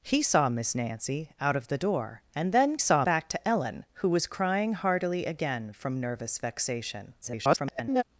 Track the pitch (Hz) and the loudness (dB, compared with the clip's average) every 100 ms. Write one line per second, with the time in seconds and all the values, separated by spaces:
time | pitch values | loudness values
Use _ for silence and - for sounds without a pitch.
0 | - 285 294 170 135 117 117 131 117 110 | 2 2 4 4 4 2 -2 -2 -4 -4
1 | - 143 156 - 143 139 120 139 196 170 | -4 -4 -6 -4 0 0 -2 -2 0 0
2 | 110 113 _ 143 180 226 285 302 - 151 | -4 -12 _ -4 2 4 4 2 4 4
3 | 135 160 - - - 226 123 - - - | 6 2 0 -4 0 0 0 -6 -14 -2
4 | 185 170 - - 185 190 220 190 190 180 | 2 2 0 -2 0 0 0 0 0 0
5 | 180 180 151 160 151 123 107 104 135 131 | 0 -2 -4 -4 -4 -4 -6 -8 -4 -2
6 | 123 120 117 - 120 - - 120 - 104 | -4 -4 -4 -4 -4 -4 -4 -2 -6 -10
7 | 104 - - 110 135 156 139 - 120 262 | -12 -12 -8 -2 2 2 0 -4 0 0
8 | - | 0